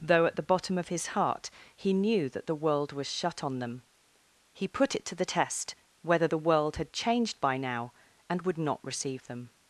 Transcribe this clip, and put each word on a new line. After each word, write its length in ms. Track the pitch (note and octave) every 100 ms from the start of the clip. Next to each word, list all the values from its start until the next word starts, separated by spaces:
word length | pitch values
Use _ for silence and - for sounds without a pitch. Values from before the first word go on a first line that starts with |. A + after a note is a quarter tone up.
Though 240 | D#3+ E3+
at 100 | E3
the 60 | -
bottom 380 | D#3 F#3 - F3+
of 80 | E3+
his 200 | E3+ -
heart 440 | G#3 D#3 - - - -
he 180 | - G3
knew 340 | F#3+ G3+ A3 C3+
that 180 | - -
the 80 |
world 360 | D3+ D#3 D3 D3
was 180 | C#3+ C#3
shut 340 | - F3+ -
on 160 | C#3+ C3
them, 240 | A#2+ B2 _ _ _ _ _ _ _
he 160 | - G3
put 280 | - C4+
it 100 | -
to 100 | -
the 100 | E3+
test 520 | F3+ F3 C#3+ - - - _ _
whether 260 | D#3+ E3+ E3
the 120 | E3
world 380 | D#3 D#3+ D3+ -
had 180 | D#3
changed 460 | - A#3 A#3+ A3+ -
by 180 | C#3 C3
now 340 | C3 A#2+ A#2+ _ _ _ -
and 140 | F3
would 140 | F3 D#3+
not 220 | D3+ -
receive 440 | C#3 - C#3 C3 -
them. 260 | A#2+ A#2+ _